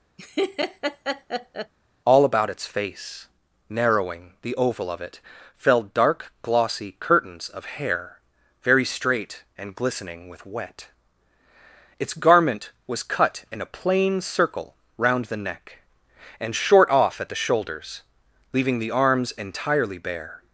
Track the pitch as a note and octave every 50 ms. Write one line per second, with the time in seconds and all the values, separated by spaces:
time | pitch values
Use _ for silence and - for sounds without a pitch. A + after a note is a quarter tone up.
0 | _ _ _ - - - - - G4 F#4+ - - D#4 - - _ - D4 - _
1 | _ C#4 C4+ - _ _ - A#3 - _ _ - - _ _ _ _ _ _ _
2 | _ A#2+ B2+ C#3 C#3+ C3 A#2+ A2 G#2+ G2+ F#2 - - - - G#2 G#2 F#2 - -
3 | - - - - - _ _ _ _ _ _ _ _ _ G#2 A2+ A#2+ A#2 A2 G#2
4 | F#2+ F2+ E2+ E2+ F2+ F2+ _ _ - A2+ B2 B2 B2+ B2+ A2 - G2 F2 F2 E2+
5 | F2 F2+ - - _ - - - - - _ _ - C#3 B2+ A#2+ A2 G2 _ A#2
6 | A#2 C#3+ E3 _ - - _ _ - A#2 A#2 A#2 A#2 A2 - - G#2+ G2 - _
7 | - - E3+ E3+ - F#2+ F2 E2+ - - - F#2+ - - - - D3 A#2 F2 F2
8 | F2+ F2+ - _ _ _ _ _ _ _ _ _ _ B2+ C3 C3+ B2 - - -
9 | - B2+ B2+ A2+ G2 - - - - _ _ - G2 G2+ F#2 - A#2+ B2+ - -
10 | G#2 F2 E2+ E2+ F2+ F2+ F2 - - G2 G2+ A#2 G2 F2+ _ - - - _ _
11 | _ _ _ _ _ _ _ _ _ _ _ - - - - _ _ _ _ _
12 | - - - E3 - D#3+ F3 F3 E3+ C#3+ A2 G#2 - - _ _ _ - A#2+ -
13 | - - - - E3 - - - - _ A2 G#2+ F#2+ - - - - F3+ F#3 F#3+
14 | F#3+ F#3+ F#3+ F#3+ F3+ - - - F3 - - F#2 - - _ _ _ _ _ -
15 | A2+ B2 B2+ B2+ A#2+ - A2+ G#2+ G2+ F#2+ E2+ - _ - - - _ _ _ _
16 | _ _ _ _ - - - - A2 A2+ A2+ - - - G3+ G3 F#3 - C#3 C3+
17 | A#2 F#2+ - - G2 - G2 - - - B2+ A2 G2 - D#2+ D#2 - - - -
18 | _ _ _ _ _ _ _ _ _ _ - C3 C3 C3+ B2+ A#2 A2 A2 G#2 B2+
19 | C3+ C3 C3 B2+ B2 - - - G#2+ F#2+ - - - D3 D3 D3 B2 G2+ F#2+ F2
20 | E2+ F2+ F2 E2 D#2 - - - _ _